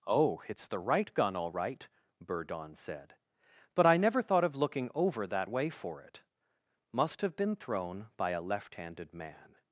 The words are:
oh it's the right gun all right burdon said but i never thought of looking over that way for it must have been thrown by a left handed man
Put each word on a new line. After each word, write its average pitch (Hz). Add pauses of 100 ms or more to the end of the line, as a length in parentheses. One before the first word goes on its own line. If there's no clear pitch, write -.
oh 110
it's -
the 101
right 110
gun 98
all 85
right 90 (380)
burdon 82
said 73 (580)
but 170
i 165
never 214
thought 180
of 147
looking 139
over 147
that 95
way 131
for 80
it - (720)
must 139
have 190
been 202
thrown 98
by 92
a 85
left 101
handed 85
man 80 (160)